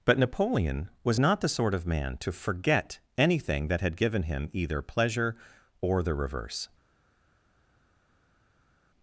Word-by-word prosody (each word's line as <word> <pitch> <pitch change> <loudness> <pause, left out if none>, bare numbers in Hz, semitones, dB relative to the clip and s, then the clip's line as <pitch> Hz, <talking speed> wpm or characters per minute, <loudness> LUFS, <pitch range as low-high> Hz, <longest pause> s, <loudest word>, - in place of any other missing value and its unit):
But 125 +2 +6
Napoleon 115 - +1
was 120 -1 +2
not 200 +10 +5
the 170 - +2
sort 115 -8 +1
of 90 -3 -2
man 70 -6 -2
to - - -4
forget 90 +1 0 0.2
anything 135 - +3
that 85 +1 0
had 85 -3 -1
given 110 -4 +1
him 75 0 -4
either 85 -6 -2
pleasure 115 +4 0 0.5
or 95 0 +2
the 85 -3 -1
reverse. 70 -1 -5
95 Hz, 135 wpm, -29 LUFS, 80-120 Hz, 0.5 s, But